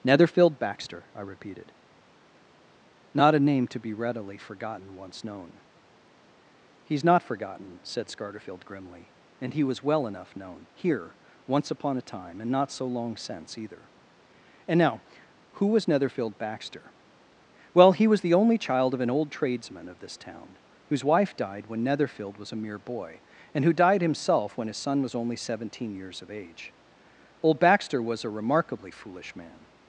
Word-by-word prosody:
"Netherfield 170 Hz, +3 st, +6 dB
Baxter," -, -, -8 dB
I -, -, -14 dB
repeated. 95 Hz, -1 st, -15 dB, 1.4 s
"Not 150 Hz, +2 st, +7 dB
a -, -, +3 dB
name 140 Hz, -4 st, +3 dB
to 125 Hz, -, -9 dB
be 110 Hz, -1 st, -8 dB
readily 110 Hz, -3 st, -7 dB
forgotten 100 Hz, -2 st, -12 dB
once 95 Hz, -1 st, -15 dB
known." 100 Hz, -5 st, -14 dB, 1.2 s
"He's 150 Hz, 0 st, -3 dB
not 175 Hz, 0 st, +6 dB
forgotten," -, -, -10 dB
said -, -, -7 dB
Scarterfield, 100 Hz, -3 st, -12 dB
grimly, 90 Hz, -4 st, -18 dB, 0.3 s
"and 125 Hz, +1 st, -8 dB
he 155 Hz, -, 0 dB
was 135 Hz, -1 st, -2 dB
well 150 Hz, -3 st, +1 dB
enough 95 Hz, -3 st, -14 dB
known, 95 Hz, -2 st, -16 dB
here, -, -, -3 dB, 0.3 s
once 140 Hz, +2 st, -1 dB
upon 140 Hz, -3 st, -3 dB
a 125 Hz, -, -5 dB
time, 90 Hz, -5 st, -14 dB
and 115 Hz, +2 st, -6 dB
not 135 Hz, +1 st, -1 dB
so 130 Hz, -, -6 dB
long 120 Hz, -2 st, -5 dB
since, -, -, -11 dB
either. 110 Hz, -2 st, -15 dB, 0.7 s
And -, -, +3 dB
now, -, -, +2 dB, 0.5 s
who 200 Hz, -, 0 dB
was 220 Hz, -3 st, +2 dB
Netherfield 135 Hz, -, -1 dB
Baxter? 110 Hz, 0 st, -10 dB, 0.8 s
Well, 180 Hz, +2 st, +10 dB
he 215 Hz, +4 st, +4 dB
was 210 Hz, -3 st, +4 dB
the 175 Hz, -1 st, +3 dB
only 225 Hz, +5 st, +5 dB
child 130 Hz, -7 st, 0 dB
of 135 Hz, -, -3 dB
an 120 Hz, -1 st, 0 dB
old 145 Hz, +3 st, 0 dB
tradesman 125 Hz, -4 st, -5 dB
of -, -, -19 dB
this -, -, -14 dB
town, -, -, -19 dB, 0.3 s
whose 140 Hz, -3 st, -2 dB
wife 170 Hz, +7 st, +3 dB
died 100 Hz, +1 st, -8 dB
when 115 Hz, +1 st, -5 dB
Netherfield 135 Hz, -8 st, -2 dB
was 105 Hz, -1 st, -14 dB
a 110 Hz, -, -7 dB
mere 105 Hz, -1 st, -9 dB
boy, 120 Hz, -1 st, -11 dB, 0.3 s
and -, -, 0 dB
who 170 Hz, -, +6 dB
died 180 Hz, +3 st, +5 dB
himself 145 Hz, -10 st, 0 dB
when 120 Hz, -, -4 dB
his 105 Hz, -2 st, -8 dB
son 140 Hz, 0 st, -1 dB
was 125 Hz, -, -5 dB
only 120 Hz, -1 st, -4 dB
seventeen 115 Hz, -1 st, -8 dB
years 95 Hz, -1 st, -12 dB
of -, -, -18 dB
age. 95 Hz, -6 st, -14 dB, 0.7 s
Old 160 Hz, -1 st, +4 dB
Baxter 175 Hz, -7 st, +5 dB
was 115 Hz, 0 st, -5 dB
a 115 Hz, -, -5 dB
remarkably 110 Hz, +1 st, -2 dB
foolish -, -, -16 dB
man -, -, -19 dB
120 Hz, 170 wpm, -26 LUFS, 105-150 Hz, 1.4 s, Well